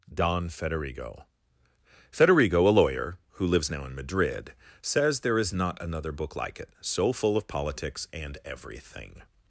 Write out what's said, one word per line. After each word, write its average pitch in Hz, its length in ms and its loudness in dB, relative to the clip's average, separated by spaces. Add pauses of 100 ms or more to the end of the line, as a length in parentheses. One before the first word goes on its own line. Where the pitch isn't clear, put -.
(120)
Don 85 360 0
Federigo 73 760 -6 (840)
Federigo, 127 560 6
a 107 80 6
lawyer, 73 420 4 (180)
who 92 120 -2
lives 85 240 2
now 71 140 -8
in 65 100 -12
Madrid, 67 580 -4 (280)
says 147 400 0
there 113 180 0
is 107 140 -2
not 90 280 -2
another 80 300 -6
book 76 240 -8
like - 240 -8
it, - 100 -14 (120)
so 110 320 0
full 107 240 2
of 104 100 -4
politics - 640 -6
and 73 320 -10
everything." 55 800 -14 (260)